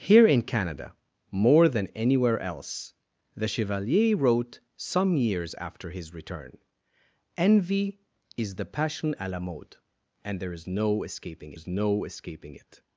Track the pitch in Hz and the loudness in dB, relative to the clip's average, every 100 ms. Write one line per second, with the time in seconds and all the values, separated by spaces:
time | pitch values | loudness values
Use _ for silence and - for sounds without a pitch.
0 | - 220 220 131 - 117 90 71 67 _ | 8 8 8 4 2 -2 -2 -6 -12 _
1 | _ _ _ 95 110 151 165 117 98 107 | _ _ _ 2 6 6 6 2 -4 -2
2 | 117 135 120 113 92 76 - - - _ | 2 4 2 0 -4 -8 -10 -14 -14 _
3 | _ _ _ - 107 - 101 98 104 180 | _ _ _ -6 -4 -2 -2 -2 0 2
4 | 226 202 131 120 120 - _ _ - 180 | 2 2 2 2 -2 -12 _ _ -4 0
5 | 190 160 117 92 82 - 85 - 87 90 | 2 2 2 0 -4 -8 -12 -10 -10 -10
6 | 80 82 - 82 65 - _ _ _ _ | -10 -12 -10 -10 -10 -20 _ _ _ _
7 | _ _ _ - 185 214 175 196 202 - | _ _ _ -2 4 4 2 -2 -2 -8
8 | _ _ _ - 107 95 95 - 156 - | _ _ _ -6 -6 -6 -6 -4 -4 -2
9 | 156 - 95 90 90 80 - - _ _ | -4 -4 -6 -6 -6 -8 -14 -20 _ _
10 | _ _ 104 95 92 85 85 95 107 104 | _ _ -8 -6 -6 -8 -6 -2 0 0
11 | 80 - 90 80 76 80 82 92 104 104 | -4 -10 -12 -12 -14 -12 -6 -2 0 0
12 | 80 - - 80 76 71 _ - _ | -4 -10 -14 -12 -14 -18 _ -20 _